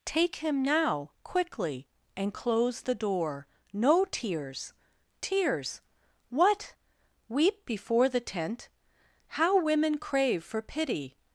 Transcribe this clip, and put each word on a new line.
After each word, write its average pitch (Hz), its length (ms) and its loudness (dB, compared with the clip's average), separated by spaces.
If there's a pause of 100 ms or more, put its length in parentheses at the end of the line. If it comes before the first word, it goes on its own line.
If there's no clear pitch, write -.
Take 339 320 0
him 285 260 0
now, 262 480 0 (120)
Quickly, 180 600 -2 (300)
and 196 160 -2
close 240 480 0
the 254 140 -2
door. 175 520 -2 (280)
No 294 320 4
tears 151 640 -6 (480)
tears! 269 600 -2 (500)
What! 370 440 2 (560)
weep 302 340 0
Before 233 460 0
the 247 100 0
tent? 196 480 -6 (720)
How 370 180 4
women 311 380 2
crave 269 480 0
for - 160 -4
pity! 214 560 -4 (180)